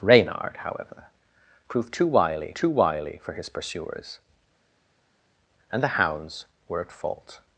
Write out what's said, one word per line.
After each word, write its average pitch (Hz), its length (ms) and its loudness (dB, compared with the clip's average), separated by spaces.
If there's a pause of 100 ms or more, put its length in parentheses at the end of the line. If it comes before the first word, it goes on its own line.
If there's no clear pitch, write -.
Reynard, 98 560 6
however, - 520 -12 (600)
proved 120 240 -4
too 175 140 2
wily 82 480 2
too 170 140 0
wily 80 540 0
for - 100 -8
his - 160 -10
pursuers, - 680 -10 (1500)
and 120 100 0
the 139 140 -2
hounds 80 480 -2 (240)
were 87 120 -2
at 87 120 -10
fault. - 480 -10 (160)